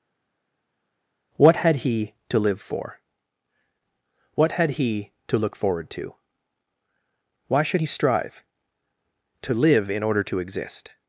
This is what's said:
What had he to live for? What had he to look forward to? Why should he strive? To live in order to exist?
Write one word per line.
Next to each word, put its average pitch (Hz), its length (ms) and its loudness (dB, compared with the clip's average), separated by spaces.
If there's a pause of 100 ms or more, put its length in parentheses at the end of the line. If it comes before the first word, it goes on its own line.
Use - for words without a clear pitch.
(1400)
What 156 200 8
had 165 200 2
he 113 360 -4 (160)
to 117 100 0
live 104 220 0
for? - 400 -10 (1300)
What 156 180 2
had 160 200 0
he 110 380 -2 (180)
to 117 100 2
look 107 180 -2
forward 87 340 -2
to? 85 240 -10 (1300)
Why 135 140 2
should 156 180 -2
he 156 80 0
strive? - 580 -2 (1000)
To 127 120 -4
live 117 360 2
in 104 140 -4
order 107 200 0
to 95 160 -4
exist? 90 520 -10 (160)